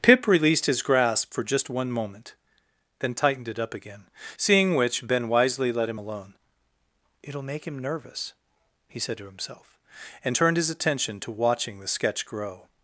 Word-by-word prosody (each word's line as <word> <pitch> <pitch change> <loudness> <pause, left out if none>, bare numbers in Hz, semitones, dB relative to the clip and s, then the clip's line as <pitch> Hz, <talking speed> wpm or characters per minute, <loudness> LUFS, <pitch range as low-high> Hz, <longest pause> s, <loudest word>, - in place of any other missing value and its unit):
Pip 250 +1 +9
released 160 -6 +5
his 125 - +2
grasp 125 -5 +3
for - - -4
just 140 - -1
one 125 0 -3
moment, 110 -3 -7 0.7
then 125 -1 -2
tightened 135 -2 +1
it 115 0 -7
up 115 0 -4
again. 100 -1 -15 0.3
Seeing 190 -5 +5
which, 120 0 +1
Ben 125 -1 0
wisely 125 +1 +3
let 115 -1 -1
him 110 -2 -6
alone. 105 -2 -11 0.9
"It'll 145 -1 -9
make 140 +4 -8
him 150 -5 -8
nervous," 145 +4 -7 0.5
he - - -12
said - - -3
to 100 - -13
himself, 95 -1 -11 0.5
and 125 -1 0
turned 165 +2 +4
his 165 -1 +2
attention 135 -10 -1
to - - -7
watching 120 -2 -1
the 95 - -17
sketch - - -1
grow. 100 -4 -10
125 Hz, 175 wpm, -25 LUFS, 110-145 Hz, 0.9 s, Pip